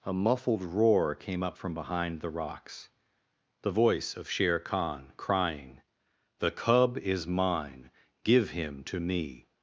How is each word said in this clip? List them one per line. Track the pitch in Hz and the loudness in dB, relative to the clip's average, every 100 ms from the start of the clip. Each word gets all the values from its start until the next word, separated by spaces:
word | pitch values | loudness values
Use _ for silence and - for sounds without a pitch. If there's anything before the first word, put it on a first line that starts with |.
A | - | -4
muffled | 92 104 123 - 107 | 0 0 0 0 0
roar | 90 92 113 101 80 | 0 2 6 6 2
came | 73 - 92 | -2 -6 -4
up | 90 | -4
from | - 90 | -4 -6
behind | 80 78 87 85 82 | -6 -4 -2 -2 -4
the | 85 | -6
rocks | 80 78 78 - - - _ _ _ _ _ _ _ | -6 -6 -8 -14 -18 -20 _ _ _ _ _ _ _
the | 98 | -2
voice | 92 117 90 - | 4 4 4 -2
of | 92 87 | -10 -8
Shere | - 92 85 | 0 2 2
Khan | - 98 85 71 67 - | 0 -2 0 -4 -12 -10
crying: | - 95 87 76 67 64 _ _ _ _ _ _ | 0 2 2 -4 -12 -20 _ _ _ _ _ _
'The | 85 | -2
cub | - - 123 127 120 | 0 4 4 4 0
is | 98 95 82 | -2 -2 0
mine. | 90 92 85 71 65 64 _ _ _ | 0 2 0 -4 -14 -20 _ _ _
Give | - 123 101 | 4 4 4
him | 87 78 69 | -4 -6 -8
to | 69 90 | -8 -4
me. | 85 90 76 62 _ _ | -2 -2 -2 -8 _ _